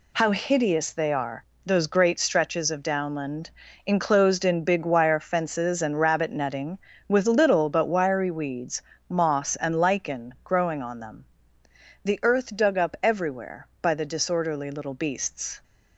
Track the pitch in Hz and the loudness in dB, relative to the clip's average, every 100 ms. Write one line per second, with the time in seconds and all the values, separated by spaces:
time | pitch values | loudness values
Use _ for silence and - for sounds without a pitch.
0 | _ - 220 190 - 269 226 160 - - | _ 0 0 0 0 2 2 0 -2 -4
1 | 151 143 117 117 _ _ 175 185 156 185 | -2 -2 -4 -10 _ _ 0 0 2 2
2 | 175 170 - 175 156 175 156 147 156 147 | 2 2 0 0 0 -2 -4 -4 -4 -2
3 | 147 147 139 151 165 - - - - 202 | -2 -4 -6 -8 -10 -18 -20 -12 -2 -2
4 | - 202 190 185 185 175 156 175 165 170 | 4 4 6 4 0 0 2 0 2 4
5 | 160 156 - 170 160 - 170 175 156 147 | 4 2 0 -4 -2 -2 -2 0 -2 2
6 | 160 160 165 151 139 139 143 190 - - | 2 2 -2 -2 -4 -4 -8 -10 -16 -20
7 | - 202 202 233 311 180 151 165 151 180 | 0 2 4 4 6 4 4 0 2 2
8 | 190 190 185 160 147 123 127 - _ - | 2 0 -2 -4 -6 -6 -8 -12 _ -20
9 | _ 180 165 143 147 - 165 160 175 202 | _ 0 2 2 -2 -4 -2 2 2 2
10 | - 131 120 - - 180 175 151 123 120 | -4 -10 -10 -18 -2 0 0 -2 -6 -10
11 | 110 113 - _ _ _ _ _ - _ | -14 -16 -20 _ _ _ _ _ -20 _
12 | 196 208 233 262 254 202 208 185 175 - | -4 0 2 0 -2 0 2 2 -2 0
13 | 214 214 165 127 98 - - _ 175 156 | 0 0 -4 -6 -12 -14 -20 _ -2 -2
14 | 151 160 - 170 160 147 143 143 143 131 | -4 -4 -2 -2 -2 -4 -6 -8 -10 -4
15 | 156 120 - - - - _ _ _ | -6 -4 -8 -8 -12 -12 _ _ _